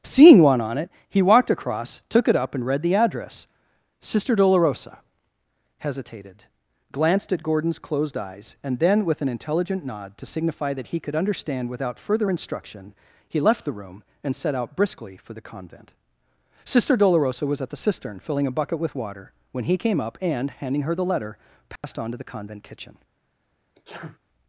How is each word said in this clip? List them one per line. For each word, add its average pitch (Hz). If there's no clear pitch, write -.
Seeing 269
one 135
on 113
it, 160
he 196
walked 214
across, 117
took 233
it 220
up 127
and 127
read 139
the 170
address, 151
"Sister -
Dolorosa," 190
hesitated, 113
glanced 165
at 165
Gordon's 156
closed 147
eyes, 98
and 131
then, 190
with 160
an 147
intelligent 165
nod 104
to -
signify 151
that 131
he 165
could 147
understand 147
without 123
further 208
instruction, 107
he 156
left 208
the 139
room 98
and 135
set 156
out 123
briskly 113
for -
the 110
convent. 95
Sister -
Dolorosa 165
was 139
at 131
the 160
cistern 107
filling 143
a 135
bucket 151
with 151
water 101
when 123
he 175
came 208
up 113
and, 139
handing 139
her 156
the 180
letter, 120
passed -
on 117
to 120
the 120
convent 104
kitchen. -